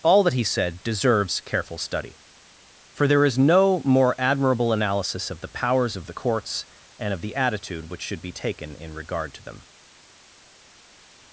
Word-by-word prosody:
All 185 +5 +7
that 175 - +2
he 125 -2 +1
said 90 -4 -1
deserves 105 - +1
careful 85 - -4
study, 85 - -5 0.7
for 145 - +1
there 145 0 +5
is 140 -4 +2
no 180 +4 +5
more 130 -1 +5
admirable 130 -3 +2
analysis 100 -3 -1
of - - -10
the - - -9
powers 125 -3 0
of 90 -4 -10
the - - -12
courts - - -3 0.3
and 105 -1 -4
of 90 - -6
the 105 - -8
attitude 100 -11 -3
which 90 -1 -9
should - - -6
be 90 - -9
taken 75 -3 -7
in 80 0 -13
regard 80 -1 -7
to - - -16
them. - - -16
115 Hz, 170 wpm, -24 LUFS, 90-130 Hz, 0.7 s, All